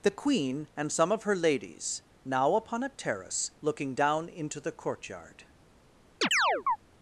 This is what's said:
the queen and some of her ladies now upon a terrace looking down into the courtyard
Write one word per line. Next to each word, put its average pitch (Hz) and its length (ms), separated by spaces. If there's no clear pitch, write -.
the - 220
queen 151 540
and 147 160
some 165 180
of 214 120
her 208 120
ladies 139 680
now 131 320
upon 233 280
a 269 80
terrace - 720
looking 147 320
down 151 340
into 151 320
the 156 120
courtyard - 720